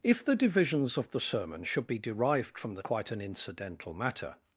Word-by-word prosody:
If 240 0 +5
the 280 - +6
divisions 175 - +4
of - - -1
the - - -1
sermon 80 +1 -2
should 100 - 0
be 120 -1 -2
derived 120 +4 +1
from 115 - -6
the 95 0 -10
quite 105 +2 -2
an 110 -3 -5
incidental 95 -3 -7
matter. - - -3
120 Hz, 195 wpm, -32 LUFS, 105-160 Hz, -, the